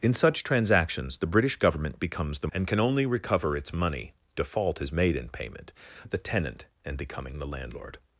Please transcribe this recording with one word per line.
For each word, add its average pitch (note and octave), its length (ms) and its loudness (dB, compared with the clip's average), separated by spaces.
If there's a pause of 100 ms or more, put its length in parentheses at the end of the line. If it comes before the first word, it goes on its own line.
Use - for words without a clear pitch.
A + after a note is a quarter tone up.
In A#2+ 120 4
such D#3 300 4
transactions G2 760 2
the - 80 0
British A2 300 4
Government D#2 420 2
becomes D2+ 400 -2
the E2+ 120 -4
and F#2 140 -2
can G#2 140 0
only C3+ 260 2
recover G2+ 500 0
its C#2+ 160 -4
money, D#2 420 -2 (220)
default F2 460 -2
is C#2 100 -4
made E2 240 2
in A#1+ 140 -6
payment, - 420 -12 (300)
the - 160 -6
tenant - 480 -4 (180)
and C#2+ 140 -8
becoming C2+ 400 -10
the C#2+ 80 -6
landlord. C2 540 -10 (200)